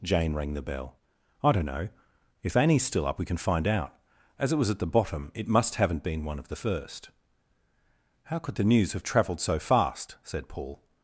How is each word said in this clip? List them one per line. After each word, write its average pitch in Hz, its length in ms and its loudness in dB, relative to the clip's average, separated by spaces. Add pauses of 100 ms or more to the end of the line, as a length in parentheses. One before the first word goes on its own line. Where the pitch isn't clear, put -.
Jane 82 300 2
rang 73 200 -2
the 71 80 -4
bell. 67 360 -8 (460)
"I 147 80 6
don't 92 140 2
know. 71 240 -6 (540)
If 95 120 -4
Annie's 143 280 6
still 80 220 -2
up, 71 160 -2
we 87 60 -2
can 85 120 -2
find 82 300 0
out. 98 260 -2 (440)
As 135 140 0
it 156 60 2
was 107 120 2
at 101 100 -2
the 90 60 0
bottom, 80 480 0
it 110 140 -6
must 117 280 2
haven't 85 280 0
been 80 200 -4
one 76 160 -6
of - 80 -14
the - 80 -8
first." - 540 -6 (1120)
"How 165 160 -4
could 117 160 -6
the 104 80 0
news 107 300 4
have 92 100 -6
travelled 95 380 2
so - 180 0
fast?" - 640 0
said 71 240 -10
Paul. 69 340 -12 (220)